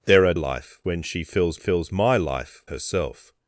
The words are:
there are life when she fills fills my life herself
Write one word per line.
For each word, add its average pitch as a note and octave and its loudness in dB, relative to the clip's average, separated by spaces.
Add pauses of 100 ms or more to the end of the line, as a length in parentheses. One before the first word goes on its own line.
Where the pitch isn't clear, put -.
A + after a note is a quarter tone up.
there F#2+ 6
are F2+ 2
life C#2 -6
when F2 -4
she E2+ -8
fills E2+ -2
fills F2 -4
my A2 2
life C#2 -4
herself - -8 (140)